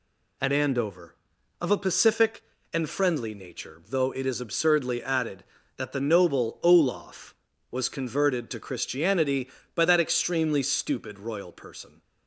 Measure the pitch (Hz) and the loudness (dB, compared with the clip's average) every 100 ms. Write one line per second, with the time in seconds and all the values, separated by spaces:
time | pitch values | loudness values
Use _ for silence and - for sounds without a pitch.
0 | _ _ _ _ 135 143 147 123 107 92 | _ _ _ _ -2 0 2 0 -2 -6
1 | 85 _ _ _ _ _ 170 196 190 - | -18 _ _ _ _ _ 0 0 0 2
2 | 226 214 220 - _ _ _ 165 160 - | 2 4 0 0 _ _ _ -4 -4 0
3 | 190 156 113 104 90 85 92 80 90 131 | 0 0 -4 -8 -12 -14 -14 -18 -4 0
4 | 131 131 131 117 120 - 160 151 127 120 | 0 0 -2 -2 -6 0 2 2 2 -4
5 | 127 131 117 95 - _ _ - 131 139 | -2 -2 -2 -8 -18 _ _ -8 -4 -2
6 | 143 170 175 139 113 - 175 180 135 92 | 4 6 6 2 0 0 6 6 6 -2
7 | - - - _ _ _ _ 127 117 - | -14 -18 -20 _ _ _ _ -4 -4 -4
8 | 131 127 147 123 117 113 - 123 - 127 | -4 2 2 0 -4 -10 -6 -6 -4 -2
9 | 170 190 147 139 123 - _ - 165 175 | 0 2 2 0 -4 -14 _ 0 2 2
10 | 156 - - 170 160 147 131 - - 127 | 2 -2 0 0 2 0 0 -4 -2 -4
11 | 107 98 107 107 92 - 92 - 71 78 | -4 -8 -6 -6 -8 -12 -16 -16 -18 -20
12 | _ _ | _ _